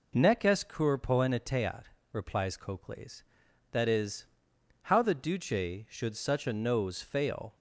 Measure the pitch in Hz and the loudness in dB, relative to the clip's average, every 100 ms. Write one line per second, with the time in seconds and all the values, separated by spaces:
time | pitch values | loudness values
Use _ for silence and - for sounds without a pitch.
0 | _ 123 170 233 202 196 - - 151 135 | _ 4 4 6 4 2 -2 0 2 2
1 | - 127 131 120 - 131 104 - - _ | 2 2 2 0 0 -2 -2 -4 -16 _
2 | _ 110 - 104 95 - - 98 - 107 | _ -10 -4 -2 -2 -4 -10 -10 -10 -12
3 | - - _ _ _ _ _ 120 117 110 | -14 -18 _ _ _ _ _ 0 2 2
4 | 104 - - _ _ _ _ _ - 208 | 0 -8 -16 _ _ _ _ _ 2 2
5 | 233 147 151 185 - 104 87 92 110 - | 4 0 -2 -4 -2 -2 -2 -6 -12 -6
6 | 117 107 - 143 - 107 117 120 95 90 | -6 -4 -2 -2 -2 -2 0 2 0 -6
7 | - 143 143 - 107 _ | -6 -2 -2 -4 -10 _